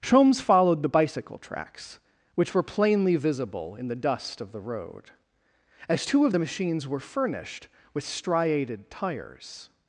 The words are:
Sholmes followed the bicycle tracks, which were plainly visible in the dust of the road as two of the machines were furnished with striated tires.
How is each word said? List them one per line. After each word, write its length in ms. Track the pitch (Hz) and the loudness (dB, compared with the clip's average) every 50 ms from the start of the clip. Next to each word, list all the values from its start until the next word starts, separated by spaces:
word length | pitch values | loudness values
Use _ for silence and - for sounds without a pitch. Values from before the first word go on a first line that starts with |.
Sholmes 400 | - - 240 262 277 269 262 - | 2 6 6 8 8 8 6 4
followed 400 | - - 196 185 185 180 170 151 | 4 4 6 6 6 6 4 2
the 80 | 143 143 | 0 2
bicycle 480 | - 160 160 151 - - - - - | 2 2 2 2 -2 -10 -12 -12 -18
tracks, 600 | - - - - 73 78 - - - - - - _ _ _ _ _ _ _ _ | -18 -12 -10 -10 -10 -10 -12 -14 -20 -20 -20 -20 _ _ _ _ _ _ _ _
which 220 | - 170 - - | -2 -2 2 0
were 80 | 190 165 | -2 -2
plainly 520 | - - - 208 214 214 202 196 185 175 | 0 0 0 2 4 4 4 4 2 2
visible 600 | 151 127 156 143 123 131 101 98 92 80 85 101 | 2 2 0 0 0 -6 -6 -6 -8 -8 -8 -10
in 160 | 110 127 123 | -10 -8 -8
the 80 | 120 | -6
dust 420 | 123 131 147 127 113 - - - - | -2 -2 -2 -2 -2 -6 -14 -12 -12
of 140 | 117 98 104 | -12 -12 -10
the 80 | 104 | -12
road 500 | 95 117 120 107 85 87 85 - _ - - _ _ _ _ _ _ _ _ _ _ _ _ _ - - | -10 -8 -8 -8 -8 -10 -14 -16 _ -20 -20 _ _ _ _ _ _ _ _ _ _ _ _ _ -2 -2
as 180 | 170 - - | -2 -2 0
two 200 | - - 285 294 | 0 2 4 4
of 100 | 269 | 4
the 60 | 185 175 | 2 0
machines 500 | 160 - - - 190 175 165 160 135 131 | -2 -2 -4 -4 -2 -2 -2 -2 -4 -6
were 120 | 139 135 | -8 -8
furnished 680 | - - - 277 269 214 139 90 80 - - - - - _ _ _ _ | -8 -8 -4 -4 -4 -2 -4 -6 -10 -12 -14 -16 -18 -20 _ _ _ _
with 100 | _ 147 | _ -8
striated 840 | - - - - - 185 170 165 165 165 156 147 139 117 117 98 98 _ | -6 -6 -10 -8 -4 -2 0 0 2 2 0 0 -2 -4 -8 -12 -12 _
tires. 800 | - - 202 185 151 107 67 53 64 - - - - - - _ _ _ _ | -10 -8 -6 -6 -6 -8 -10 -14 -16 -18 -20 -18 -18 -20 -20 _ _ _ _